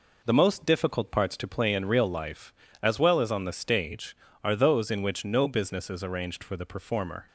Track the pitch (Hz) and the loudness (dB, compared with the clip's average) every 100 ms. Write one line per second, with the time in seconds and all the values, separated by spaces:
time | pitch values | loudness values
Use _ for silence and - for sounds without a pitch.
0 | _ _ - 120 190 - - 156 156 - | _ _ 2 4 4 2 0 2 2 -2
1 | 104 - 95 - 98 - 113 101 95 120 | -2 0 0 -2 -8 -2 0 0 2 2
2 | 104 85 78 78 - _ - - 110 110 | 2 -2 -6 -10 -18 _ -20 -2 -2 4
3 | 165 170 113 104 92 - - 113 76 - | 4 4 2 0 -2 -6 0 0 0 -10
4 | - - - _ 104 107 143 135 107 101 | -14 -18 -20 _ -2 2 4 4 0 -2
5 | 98 95 101 117 139 120 95 92 - 90 | -2 -4 -2 0 0 0 -2 -6 -6 -8
6 | 92 90 90 - - 90 90 92 - 113 | -6 -4 -6 -8 -10 -8 -8 -10 -4 -4
7 | 90 85 - | -4 -8 -12